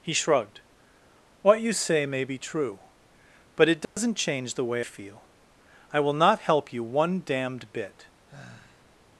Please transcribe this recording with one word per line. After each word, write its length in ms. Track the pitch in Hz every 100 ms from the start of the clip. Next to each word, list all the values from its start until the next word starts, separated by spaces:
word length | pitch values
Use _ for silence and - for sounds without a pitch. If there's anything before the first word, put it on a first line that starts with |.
He 120 | -
shrugged. 480 | 151 - 139 104 - _ _ _ _ _ _ _ _
"What 200 | 196 220
you 120 | 226
say 320 | 196 - 160
may 180 | 143 135
be 160 | 131 131
true. 420 | - 165 131 98 - _ _ _ - - _
But 140 | - 156
it 120 | 160
doesn't 340 | - - 233
change 400 | 214 - 139 123
the 100 | -
way 200 | 120 120
feel. 480 | 117 - 101 104 - _ _ _ - - -
I 80 | 147
will 120 | 143
not 280 | 147 175 220
help 320 | - 156 -
you 100 | 120
one 400 | 117 135 165 185
damned 480 | 151 135 127 127 117
bit." 360 | 120 98 - - _ _ 139 123 117 - _ _ _ _